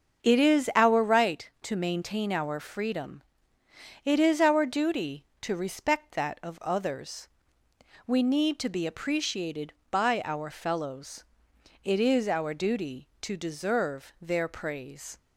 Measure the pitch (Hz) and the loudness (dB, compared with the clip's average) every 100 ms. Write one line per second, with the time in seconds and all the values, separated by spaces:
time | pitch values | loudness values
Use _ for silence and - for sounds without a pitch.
0 | _ _ 233 240 294 302 262 - 226 226 | _ _ 4 6 6 6 4 4 6 6
1 | 214 226 220 156 - _ - 202 175 175 | 4 4 4 -2 -10 _ -6 -2 -2 -2
2 | 175 214 208 180 151 151 - - 220 180 | -4 -4 -2 -2 -2 -6 -8 -6 -4 -4
3 | 135 143 _ _ _ _ _ - - - | -8 -14 _ _ _ _ _ -20 -20 -6
4 | 277 294 320 302 311 302 285 285 311 311 | 0 4 4 6 4 4 0 0 -2 -2
5 | 156 143 _ _ - 180 185 - - 302 | -6 -8 _ _ -6 -4 -4 -4 -2 -2
6 | _ - 147 - 170 170 160 190 185 135 | _ -6 -4 -6 -12 -8 -4 -2 -2 -6
7 | 143 - - _ _ _ _ _ _ - | -10 -14 -16 _ _ _ _ _ _ -18
8 | - 254 247 285 311 294 247 180 165 - | 0 2 4 2 2 0 -4 -2 -4 -4
9 | - 302 302 202 170 151 151 _ _ 190 | -4 -2 -2 -4 -6 -6 -10 _ _ 2
10 | 233 226 - 151 151 - 165 170 143 131 | 2 0 -2 -6 -6 -6 -4 -2 -4 -10
11 | 139 - _ _ _ _ _ _ - 196 | -14 -18 _ _ _ _ _ _ 0 2
12 | 240 262 208 165 156 151 190 233 156 127 | 4 4 2 -2 -2 -2 -2 0 -4 -10
13 | - _ - 190 165 151 185 240 165 135 | -16 _ -8 -6 -6 -6 -2 0 0 -6
14 | - _ 170 175 165 - 160 143 131 143 | -14 _ -4 -2 -2 -6 -8 -8 -10 -16
15 | - - _ | -16 -18 _